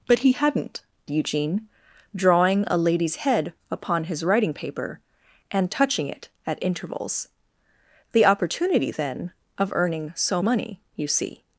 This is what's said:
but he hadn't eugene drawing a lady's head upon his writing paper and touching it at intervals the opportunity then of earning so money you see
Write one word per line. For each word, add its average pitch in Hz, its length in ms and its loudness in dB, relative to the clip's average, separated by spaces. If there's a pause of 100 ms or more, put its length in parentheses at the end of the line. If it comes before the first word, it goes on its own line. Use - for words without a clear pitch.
but 240 120 4
he 262 120 4
hadn't 294 500 0 (280)
eugene 151 580 -2 (460)
drawing 185 540 4
a 175 100 2
lady's 170 380 2
head 165 380 0 (160)
upon 170 340 -2
his 156 200 -6
writing 185 300 2
paper - 460 -8 (520)
and 185 180 0
touching - 380 -2
it - 200 -12 (180)
at - 160 -4
intervals - 680 -6 (840)
the 226 140 6
opportunity 196 640 2
then 143 400 -6 (260)
of 196 160 0
earning 165 420 -2
so - 260 -2
money 202 380 -2 (160)
you 147 120 -4
see - 360 -4 (140)